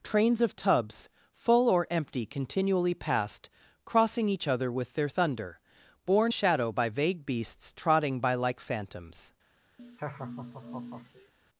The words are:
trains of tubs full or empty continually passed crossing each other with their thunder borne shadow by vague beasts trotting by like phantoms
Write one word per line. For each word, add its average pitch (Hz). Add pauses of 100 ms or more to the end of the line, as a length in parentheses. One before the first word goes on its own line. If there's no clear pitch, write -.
trains 220
of 233
tubs 127 (220)
full 240
or 175
empty 147
continually 180
passed 123 (360)
crossing 226
each 190
other 127
with 123
their 147
thunder 127 (460)
borne 214
shadow 139
by 117
vague 147
beasts -
trotting 151
by 123
like 123
phantoms 95 (2250)